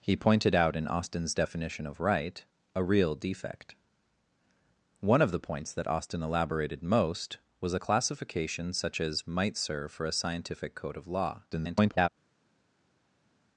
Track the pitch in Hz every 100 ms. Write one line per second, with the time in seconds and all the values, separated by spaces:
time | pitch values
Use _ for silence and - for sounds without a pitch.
0 | - 95 110 107 107 87 82 80 80 85
1 | 92 87 80 - 80 82 82 - 76 73
2 | 87 87 80 - _ _ _ 95 90 104
3 | 85 78 92 95 - 50 - - _ _
4 | _ _ _ _ _ _ _ _ _ _
5 | 98 131 135 82 - 73 76 - - 80
6 | - 87 80 85 80 78 73 73 82 117
7 | 82 87 - - _ _ 90 87 - 107
8 | - 143 - 90 80 - 87 87 82 -
9 | 80 76 - 87 101 - - 76 73 -
10 | 80 78 87 85 - 85 73 - 76 73
11 | 80 92 85 - _ 82 80 87 107 -
12 | 87 _ _ _ _ _ _ _ _ _
13 | _ _ _ _ _